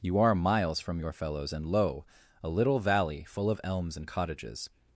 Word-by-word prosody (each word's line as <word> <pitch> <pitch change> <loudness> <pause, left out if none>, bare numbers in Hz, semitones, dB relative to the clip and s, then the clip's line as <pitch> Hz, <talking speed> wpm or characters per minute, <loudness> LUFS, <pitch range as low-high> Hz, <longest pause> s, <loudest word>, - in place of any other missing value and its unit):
You 90 +1 +1
are 115 +1 +7
miles 90 -3 +2
from 85 +3 -5
your 80 -1 -5
fellows, 75 -2 -5
and 75 0 -5
lo! 100 +3 +1 0.4
a 80 - -5
little 125 +10 +3
valley 100 - +2
full 100 +2 -1
of 105 - -3
elms 90 -3 -3
and 75 0 -10
cottages. 85 -7 -5
90 Hz, 195 wpm, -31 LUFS, 80-100 Hz, 0.4 s, are